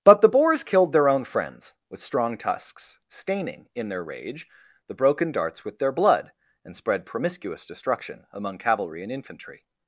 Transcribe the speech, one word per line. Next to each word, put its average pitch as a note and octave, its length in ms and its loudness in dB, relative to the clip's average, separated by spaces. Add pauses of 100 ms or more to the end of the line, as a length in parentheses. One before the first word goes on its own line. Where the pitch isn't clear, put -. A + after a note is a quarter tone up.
But G#3 180 10
the G#3+ 80 8
boars D#4 340 4
killed F#3 300 2
their D3 140 6
own C3+ 160 2
friends C#2 520 -6 (140)
with F#2+ 120 -14
strong A#2 360 -2
tusks, - 600 -8 (100)
staining, - 680 -6
in A2+ 140 -6
their F#2 140 -6
rage, E2 460 -12 (400)
the G#2 80 -12
broken D3 380 2
darts E2 320 -4
with G2+ 140 -10
their C3+ 120 0
blood, C#3+ 400 2 (340)
and F2+ 120 -16
spread G2 280 -2
promiscuous A#2 600 -6
destruction - 680 -8
among G2+ 260 -8
cavalry F#2 440 -2
and G#2 80 -10
infantry. - 540 -14 (220)